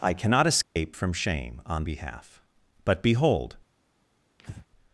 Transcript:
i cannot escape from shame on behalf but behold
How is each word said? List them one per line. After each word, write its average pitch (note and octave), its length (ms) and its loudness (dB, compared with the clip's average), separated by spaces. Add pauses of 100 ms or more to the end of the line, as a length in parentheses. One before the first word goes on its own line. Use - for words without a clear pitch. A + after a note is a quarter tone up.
i F2+ 120 2
cannot B2+ 320 4
escape - 500 -2
from F#2 160 -2
shame C2+ 540 -4
on D#2+ 180 -4
behalf D2 600 -10 (400)
but G2 180 2
behold A#2 540 2 (1400)